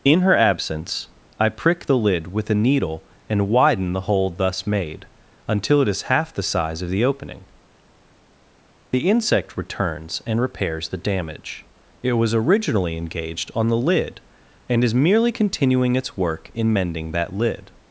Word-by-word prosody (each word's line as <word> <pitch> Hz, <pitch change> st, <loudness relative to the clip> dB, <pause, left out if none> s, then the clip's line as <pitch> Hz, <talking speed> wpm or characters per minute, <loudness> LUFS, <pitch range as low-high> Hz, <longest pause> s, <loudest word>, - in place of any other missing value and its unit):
In 150 Hz, +6 st, +6 dB
her 185 Hz, 0 st, +6 dB
absence, 85 Hz, -7 st, 0 dB, 0.3 s
I 110 Hz, 0 st, +4 dB
prick 165 Hz, -, 0 dB
the 135 Hz, -3 st, +3 dB
lid 95 Hz, -7 st, +1 dB
with 105 Hz, +4 st, -4 dB
a 105 Hz, -, +3 dB
needle 105 Hz, -, +1 dB, 0.2 s
and 100 Hz, -2 st, 0 dB
widen 120 Hz, -7 st, +4 dB
the 95 Hz, +1 st, -4 dB
hole 95 Hz, -2 st, +2 dB
thus 95 Hz, +2 st, -2 dB
made, 95 Hz, -7 st, -3 dB, 0.4 s
until 110 Hz, +7 st, +2 dB
it 130 Hz, -, +2 dB
is 100 Hz, -, -2 dB
half -, -, +1 dB
the -, -, -4 dB
size 80 Hz, +2 st, -1 dB
of 90 Hz, -, -5 dB
the 100 Hz, +5 st, 0 dB
opening. 140 Hz, +1 st, -3 dB, 1.5 s
The 145 Hz, +9 st, +2 dB
insect 225 Hz, +1 st, +1 dB
returns 80 Hz, +2 st, -4 dB
and 115 Hz, 0 st, -1 dB
repairs 80 Hz, -10 st, -2 dB
the 95 Hz, -, -6 dB
damage. 90 Hz, -4 st, -5 dB, 0.3 s
It 125 Hz, 0 st, 0 dB
was 115 Hz, -1 st, +2 dB
originally 110 Hz, -, +2 dB
engaged 80 Hz, 0 st, -6 dB
on 115 Hz, 0 st, +1 dB
the 115 Hz, 0 st, +2 dB
lid 165 Hz, +8 st, 0 dB, 0.5 s
and 120 Hz, 0 st, +3 dB
is 115 Hz, -2 st, +2 dB
merely 210 Hz, -, +4 dB
continuing 130 Hz, -, +2 dB
its 130 Hz, -1 st, -3 dB
work 85 Hz, -4 st, -3 dB
in 115 Hz, -1 st, 0 dB
mending 85 Hz, -5 st, -2 dB
that 85 Hz, +1 st, -2 dB
lid. 115 Hz, +4 st, -3 dB
110 Hz, 165 wpm, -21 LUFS, 90-130 Hz, 1.5 s, In